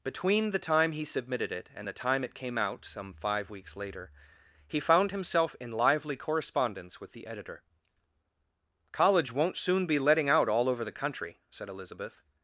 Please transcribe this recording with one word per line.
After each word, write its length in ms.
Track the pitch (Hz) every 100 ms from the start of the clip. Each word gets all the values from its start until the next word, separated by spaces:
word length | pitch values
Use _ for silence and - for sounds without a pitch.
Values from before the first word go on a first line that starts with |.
Between 460 | 139 - 185 208 220
the 80 | 190
time 360 | - 156 165
he 120 | 151
submitted 460 | 151 135 123 127 101
it 180 | 90 -
and 120 | -
the 60 | 104
time 320 | - 123 135
it 140 | 123 -
came 200 | 127 120
out 300 | 101 127 -
some 280 | 107 98
five 360 | 87 104 104 101
weeks 260 | 101 - 98
later, 360 | 101 95 90 - - - _ _ _
he 120 | 147
found 340 | - 165 196
himself 440 | 196 180 170 165 -
in 100 | 120
lively 460 | 113 123 151 147 139
correspondence 800 | - 156 - 143 123 95 87 -
with 140 | 98
the 160 | 117 110
editor. 340 | 107 95 82 _ _ _ _ _ _ _ _ _ _ _ _ _
"College 400 | - 175 190 139
won't 260 | 123 175 -
soon 300 | - 185 170
be 140 | 147
letting 280 | 139 160 143
out 200 | 156 113
all 200 | 110 127
over 140 | 120
the 80 | 107
country," 480 | - 143 135 85 - _
said 200 | - 98
Elizabeth. 540 | 95 92 90 104 - _ _